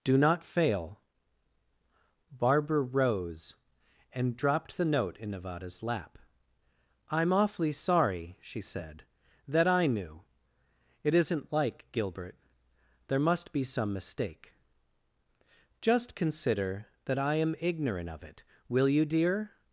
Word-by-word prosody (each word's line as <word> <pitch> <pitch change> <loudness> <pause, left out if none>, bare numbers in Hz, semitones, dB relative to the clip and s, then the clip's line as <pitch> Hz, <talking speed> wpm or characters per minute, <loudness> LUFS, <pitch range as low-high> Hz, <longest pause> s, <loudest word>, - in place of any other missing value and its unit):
Do 130 0 +5
not 165 +4 +5
fail.'" 105 - 0 1.3
Barbara 145 +4 +3
rose 105 - -1 0.6
and 125 -2 -2
dropped 140 +5 0
the 180 - +1
note 145 -5 +1
in 105 -1 -8
Nevada's 90 0 -7
lap. 115 - -5 0.9
"I'm 165 +3 +2
awfully 195 -6 +2
sorry," 105 - +1
she - - -8
said, 80 0 -8 0.4
"that 165 +5 +4
I 180 -2 +5
knew. 95 - -3 0.8
It 150 - +2
isn't 170 -3 +2
like 155 0 -1
Gilbert. 95 -5 -5 0.7
There 135 - +1
must 170 +4 +2
be 145 -5 -1
some 120 -5 -1
mistake. 95 -2 -6 1.3
Just 240 +1 +2
consider 115 - -1 0.2
that 130 - -1
I 140 +2 +1
am 160 0 +1
ignorant 145 - -2
of 80 -2 -12
it, - - -18 0.2
will 130 +2 +3
you, 150 +3 +4
dear? 175 +7 +1
135 Hz, 120 wpm, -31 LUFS, 100-160 Hz, 1.3 s, Do